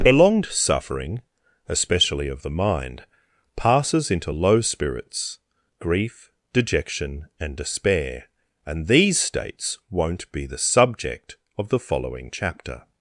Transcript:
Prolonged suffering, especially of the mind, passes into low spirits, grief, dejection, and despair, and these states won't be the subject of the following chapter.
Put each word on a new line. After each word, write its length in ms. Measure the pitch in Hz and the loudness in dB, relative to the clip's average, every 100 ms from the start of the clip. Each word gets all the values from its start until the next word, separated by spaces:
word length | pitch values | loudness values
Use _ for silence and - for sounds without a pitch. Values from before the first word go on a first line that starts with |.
Prolonged 460 | 120 139 190 220 - | 8 8 6 6 -2
suffering, 720 | - - 69 - 67 67 120 _ _ _ _ - | -2 0 -2 -2 -8 -6 -10 _ _ _ _ -8
especially 580 | 85 - 87 - 71 71 | -4 -2 0 0 0 -6
of 140 | 67 | -6
the 80 | 73 | -6
mind, 560 | 78 101 80 64 62 - _ _ _ _ | -2 0 -2 -6 -14 -20 _ _ _ _
passes 560 | - 113 131 143 160 147 | -2 4 4 2 -2 0
into 220 | 87 - | -2 -2
low 300 | 76 90 113 | 0 4 4
spirits, 800 | 113 - 73 60 - - - - _ _ _ _ | 2 -2 -4 -4 -10 -10 -10 -12 _ _ _ _
grief, 500 | 85 90 113 - _ _ _ | 0 0 0 -8 _ _ _
dejection, 760 | 127 117 78 - - 71 71 78 _ | -2 0 -2 -4 -8 -8 -8 -14 _
and 160 | 76 | -10
despair, 680 | 67 71 - 101 90 67 62 - _ _ _ - | -8 -8 -2 0 0 -2 -10 -16 _ _ _ -8
and 200 | 78 80 | -6 4
these 320 | 139 202 175 | 6 6 2
states 600 | - 64 52 - - - _ | -2 -6 -8 -10 -10 -10 _
won't 420 | 90 82 87 - | -2 -2 -4 -8
be 140 | 76 | -8
the 140 | 67 67 | -8 -6
subject 760 | - 120 127 113 65 60 - - _ - | 0 4 4 2 -8 -10 -14 -20 _ -10
of 120 | 104 | -2
the 100 | 127 | -2
following 500 | - 67 64 64 62 | 0 -4 -4 -8 -10
chapter. 520 | - 95 - - 60 _ _ | -6 -6 -6 -14 -14 _ _